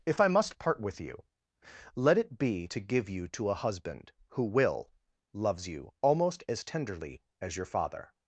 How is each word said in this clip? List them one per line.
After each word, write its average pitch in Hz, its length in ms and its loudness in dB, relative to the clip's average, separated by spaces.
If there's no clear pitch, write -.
If 156 140 2
I 202 80 8
must 190 320 4
part 160 220 0
with 98 180 -4
you, 71 240 -10
let 143 220 6
it 196 200 -2
be 98 300 0
to 113 140 -6
give 107 280 0
you 90 200 -6
to 101 220 -2
a 98 40 0
husband 90 580 -6
who 131 160 -2
will 101 480 2
loves 101 340 -2
you 76 260 -10
almost 165 460 2
as 117 160 -4
tenderly 92 560 -8
as 90 160 -6
your 90 100 -4
father." 78 460 -4